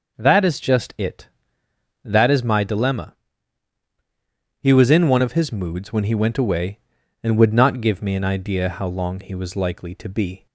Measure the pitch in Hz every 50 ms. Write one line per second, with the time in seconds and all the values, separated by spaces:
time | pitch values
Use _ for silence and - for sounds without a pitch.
0 | _ _ _ - 110 131 165 202 190 180 147 - - - 131 123 - - - -
1 | 101 90 - - - _ _ _ _ _ _ _ _ _ _ _ _ _ _ _
2 | _ 123 101 107 117 131 143 131 120 117 110 104 104 98 110 104 120 135 135 110
3 | 85 101 _ _ _ _ _ _ _ _ _ _ _ _ _ _ _ _ _ _
4 | _ _ _ _ _ _ _ _ _ _ _ _ - 135 135 131 127 117 147 175
5 | 175 147 127 123 127 120 - 165 160 - 117 101 92 82 82 90 98 - - 110
6 | 101 104 113 104 107 113 113 - 127 104 90 85 87 95 101 _ _ _ _ _
7 | _ _ _ _ - 113 113 110 113 107 107 117 127 135 135 127 107 110 101 -
8 | 104 98 98 95 95 95 98 95 95 101 98 92 92 92 87 - 98 92 90 92
9 | 90 90 92 95 - - 98 90 92 87 - 101 92 90 87 - - 87 87 -
10 | - 98 98 117 101 87 92 - _ _